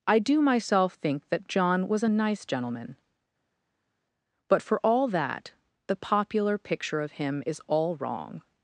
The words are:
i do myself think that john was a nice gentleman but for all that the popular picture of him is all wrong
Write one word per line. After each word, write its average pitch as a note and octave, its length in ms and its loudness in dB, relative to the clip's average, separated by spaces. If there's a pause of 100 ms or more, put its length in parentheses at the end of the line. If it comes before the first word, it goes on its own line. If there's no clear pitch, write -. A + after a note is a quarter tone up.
i G#3+ 120 4
do C#4 220 2
myself G#3+ 540 2
think D3 340 -4
that - 180 -2
john F3+ 420 2
was G#3+ 160 0
a A3+ 60 2
nice G#3+ 380 0
gentleman B2 520 -6 (1500)
but F#3 140 4
for - 220 -2
all B3 240 2
that D3+ 460 -4 (340)
the G3 80 0
popular G#3 640 0
picture - 440 -4
of D3+ 120 -8
him C#3+ 320 -4
is - 220 -6
all D#3+ 280 0
wrong A#2+ 460 -8 (220)